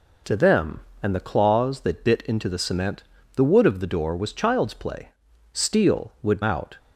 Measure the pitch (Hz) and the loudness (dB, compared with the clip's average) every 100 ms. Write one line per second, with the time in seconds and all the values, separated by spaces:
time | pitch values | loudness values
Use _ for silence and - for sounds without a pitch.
0 | _ _ - 107 185 135 80 - - - | _ _ -6 2 4 4 0 -10 -18 -6
1 | 104 92 - 120 104 110 127 135 - 82 | -4 -4 -2 2 4 4 0 -2 -4 -2
2 | 120 113 - 110 107 87 - 90 95 90 | 0 0 0 -4 -4 -6 -4 -2 -4 -6
3 | _ _ _ - 135 214 196 92 92 90 | _ _ _ 0 4 6 4 0 -4 -2
4 | 78 85 101 - 220 254 123 - - - | -2 -4 -6 -4 -2 0 -4 -6 -10 -10
5 | - _ _ _ _ - - 214 180 90 | -16 _ _ _ _ -6 0 2 4 2
6 | - _ 104 98 107 90 - - _ | -4 _ -2 0 0 -2 -8 -18 _